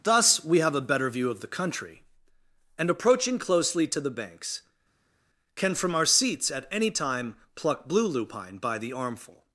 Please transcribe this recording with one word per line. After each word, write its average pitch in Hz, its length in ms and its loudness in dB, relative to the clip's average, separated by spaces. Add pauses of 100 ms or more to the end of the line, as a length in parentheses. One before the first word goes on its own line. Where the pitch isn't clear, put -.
Thus 226 400 6
we 165 160 4
have 156 160 2
a 139 60 2
better 131 280 0
view 123 200 -2
of 110 120 -6
the - 140 -10
country; 147 460 -6 (760)
and, 165 140 0
approaching 247 480 2
closely 170 520 2
to 151 120 -2
the 139 80 -2
banks, 110 540 -10 (920)
can 190 180 0
from 175 220 -2
our 160 100 2
seats - 460 0
at 135 180 -8
any 214 220 0
time 127 440 -4 (200)
pluck 143 320 -2
blue 208 180 2
lupine 104 540 -4
by 113 180 -2
the 117 160 -8
armful. 117 500 -8 (100)